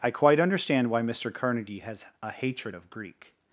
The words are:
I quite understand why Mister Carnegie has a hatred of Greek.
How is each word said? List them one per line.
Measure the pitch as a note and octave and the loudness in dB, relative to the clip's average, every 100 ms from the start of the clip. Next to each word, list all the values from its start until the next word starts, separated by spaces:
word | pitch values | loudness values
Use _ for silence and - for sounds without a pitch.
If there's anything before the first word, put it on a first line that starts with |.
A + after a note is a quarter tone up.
I | B2 | -2
quite | - D3 D3+ | 4 6 6
understand | F3 F#3+ - C3+ A#2+ | 4 2 2 2 2
why | A#2 | 2
Mister | A#2 A#2 A#2 | 0 -2 -6
Carnegie | - B2+ A#2+ G#2 G2 | -2 -2 -2 -4 -10
has | F2+ G2 - _ | -10 -12 -16 _
a | A2 | -12
hatred | - C3 B2+ A2+ | -4 -4 -4 -10
of | F2+ F2+ | -12 -14
Greek. | A2 G2 _ - _ _ | -14 -14 _ -20 _ _